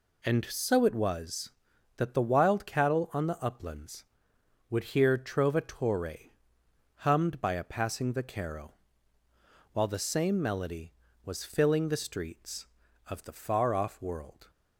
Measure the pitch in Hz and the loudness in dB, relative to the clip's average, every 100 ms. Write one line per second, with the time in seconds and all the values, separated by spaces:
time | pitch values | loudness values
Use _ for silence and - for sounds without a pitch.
0 | _ _ - 120 - - - 254 233 113 | _ _ 0 0 0 -6 2 4 4 2
1 | 104 85 82 - - _ _ _ _ - | 0 0 -6 -10 -12 _ _ _ _ -4
2 | 123 135 117 131 175 202 - 151 143 156 | 0 0 4 4 4 2 -2 2 2 2
3 | 165 143 156 170 123 - 85 76 78 - | 0 -2 -2 -2 -6 -6 -10 -10 -14 -18
4 | _ _ _ _ _ _ _ 113 - 139 | _ _ _ _ _ _ _ -2 0 4
5 | 135 131 127 - 143 156 - - 120 98 | 4 4 0 2 2 2 -4 -2 0 0
6 | 85 - - _ _ _ _ _ _ _ | -4 -8 -20 _ _ _ _ _ _ _
7 | 147 147 170 147 98 90 85 - 113 - | 2 4 2 0 -2 -2 -6 -4 -4 0
8 | 127 123 127 107 85 78 73 _ _ _ | -2 -2 -6 -6 -6 -8 -12 _ _ _
9 | _ _ _ _ _ _ _ 107 107 101 | _ _ _ _ _ _ _ -2 0 -2
10 | - 156 175 196 131 95 90 85 80 _ | -2 0 2 2 0 -2 -4 -8 -12 _
11 | _ _ - 90 - - 151 156 160 151 | _ _ -10 -10 -4 2 4 4 0 -4
12 | - - 82 - - - - _ _ _ | -4 -6 -8 -10 -14 -14 -16 _ _ _
13 | - 92 - - - 107 123 98 104 - | -12 -10 -10 -14 -2 0 2 2 -2 -4
14 | 90 82 71 _ - _ _ | -6 -6 -10 _ -20 _ _